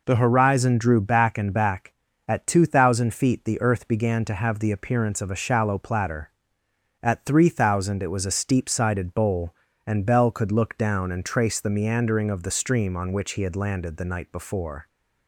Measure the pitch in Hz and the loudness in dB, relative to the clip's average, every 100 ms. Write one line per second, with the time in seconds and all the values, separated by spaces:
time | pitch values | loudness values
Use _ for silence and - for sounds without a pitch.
0 | - 120 123 127 135 135 127 120 120 120 | 2 2 4 4 4 4 2 2 4 4
1 | 98 117 113 - 101 101 107 95 _ _ | 4 4 4 2 -2 0 0 -2 _ _
2 | _ _ - 107 - 170 160 143 127 117 | _ _ -4 -4 2 2 4 6 4 4
3 | 120 - 131 107 - 107 120 117 - 110 | 0 0 0 0 -4 -2 0 0 -2 -2
4 | 117 113 110 101 117 107 110 101 - 123 | 0 -2 -2 -2 -4 -2 -2 -4 -2 -2
5 | 110 98 95 95 - 120 107 98 - 110 | -2 -4 -6 -6 -2 0 0 -2 -4 -4
6 | 92 76 76 _ _ _ _ _ _ _ | -4 -6 -12 _ _ _ _ _ _ _
7 | 117 117 - 147 170 - 110 101 95 98 | -4 -4 2 4 4 4 2 2 -2 -4
8 | 92 95 95 - - 131 - - 110 98 | -4 -4 -4 -4 0 0 0 -2 0 -2
9 | 90 113 107 90 85 _ _ _ - 107 | -4 0 0 0 -6 _ _ _ -4 -2
10 | 98 120 120 - 107 107 110 - 107 101 | 2 4 2 0 -2 0 -2 -2 -2 -2
11 | 92 90 92 131 113 - 107 104 107 117 | -4 -6 -4 -2 -2 -2 -4 -2 -2 -2
12 | 117 110 104 98 92 - - 123 98 90 | 0 0 -2 -4 -4 -6 -2 0 0 -4
13 | 90 98 95 - 95 95 101 95 85 78 | -4 -4 -4 -6 -4 -4 -4 -4 -6 -8
14 | 90 90 - 87 - 101 82 71 - _ | -6 -6 -8 -14 -8 -6 -6 -10 -16 _
15 | _ _ | _ _